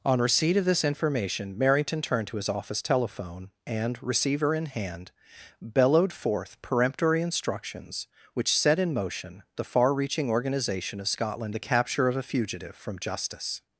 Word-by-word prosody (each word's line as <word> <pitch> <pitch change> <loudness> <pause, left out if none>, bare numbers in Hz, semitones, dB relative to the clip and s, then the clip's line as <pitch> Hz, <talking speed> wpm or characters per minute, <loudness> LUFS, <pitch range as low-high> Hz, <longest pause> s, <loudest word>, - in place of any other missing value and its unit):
On 130 -2 +3
receipt 155 +9 +4
of 200 - +3
this 180 -2 +3
information 130 - -1
Merrington 140 +5 +3
turned 115 -7 -1
to 110 - -6
his 100 - -3
office 105 +1 -3
telephone, 100 - -2 0.2
and, 115 +1 -3
receiver 145 +5 +2
in 160 +1 -2
hand, 95 - -7 0.5
bellowed 135 - +4
forth 105 - -4
peremptory 135 +6 +2
instructions 170 0 -4 0.3
which - - +3
set 150 +4 +5
in 175 -5 0
motion 95 -6 -5
the - - -2
far 125 +2 +3
reaching 140 0 -1
organization 115 -6 -1
of 100 - -7
Scotland 110 0 -2
The 110 - -4
capture 125 +1 +2
of 125 - +1
a 135 - -2
fugitive 120 -6 -4
from - - -9
justice. - - -4
125 Hz, 155 wpm, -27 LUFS, 110-145 Hz, 0.5 s, set